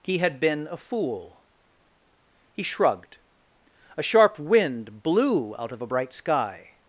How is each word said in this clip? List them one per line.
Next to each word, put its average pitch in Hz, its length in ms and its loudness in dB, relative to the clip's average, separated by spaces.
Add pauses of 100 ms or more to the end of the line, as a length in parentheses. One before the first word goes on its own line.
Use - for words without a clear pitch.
He 185 140 -2
had 165 220 -2
been 151 320 0
a 170 60 -10
fool. 127 640 -6 (1080)
He 202 100 -6
shrugged. 120 560 0 (800)
A 156 60 -4
sharp 214 360 4
wind 131 640 0
blew 170 540 0
out 117 140 -8
of 117 100 -12
a 120 60 -8
bright 127 280 -2
sky. 107 640 -4 (120)